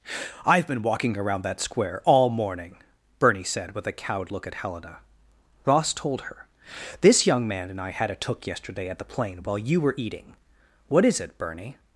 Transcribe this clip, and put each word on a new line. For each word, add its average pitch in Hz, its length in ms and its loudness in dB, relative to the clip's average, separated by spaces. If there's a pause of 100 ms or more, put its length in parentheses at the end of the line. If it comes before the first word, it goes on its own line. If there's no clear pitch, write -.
(440)
"I've 175 220 6
been 123 140 -4
walking 113 360 0
around 98 260 -2
that 95 160 -4
square 92 440 -4
all 131 260 6
morning," 95 460 -4 (420)
Bernie 101 260 4
said, 98 300 -6
with 104 120 -6
a 104 60 -2
cowed 98 400 -6
look 101 160 -8
at 90 80 -10
Helena. 85 440 -8 (680)
Ross 151 280 4
told 135 300 -4
her: - 240 -14 (540)
"This 208 260 8
young 123 220 4
man 95 220 -4
and 95 100 -8
I 95 100 -4
had 104 200 -2
a 92 40 -6
took - 320 -6
yesterday 95 420 -8
at 90 100 -8
the 87 60 -8
plane 92 380 -6
while 104 160 -2
you 143 220 0
were 143 160 0
eating. - 400 -10 (520)
What 175 160 6
is 240 160 4
it, - 180 -10
Bernie?" 87 380 -8 (180)